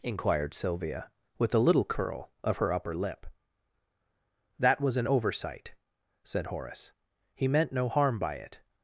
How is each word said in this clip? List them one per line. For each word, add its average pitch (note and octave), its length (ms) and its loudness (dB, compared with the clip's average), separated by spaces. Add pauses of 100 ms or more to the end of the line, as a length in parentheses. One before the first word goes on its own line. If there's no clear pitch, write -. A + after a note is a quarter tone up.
inquired E2+ 500 0
Sylvia, F2 560 -4 (280)
with A#2 160 2
a A#2 60 6
little C3+ 260 6
curl - 460 -4 (120)
of G#2+ 140 0
her F#2+ 140 2
upper F2 240 -2
lip. F2+ 300 -4 (1300)
"That B2+ 220 4
was C3 160 2
an A#2+ 100 0
oversight," A2 680 -2 (520)
said - 220 -4
Horace; C#2+ 460 -10 (420)
"he C3 140 -2
meant D3+ 240 2
no B2+ 160 0
harm C3 320 2
by D#2 160 -2
it. - 260 -14 (220)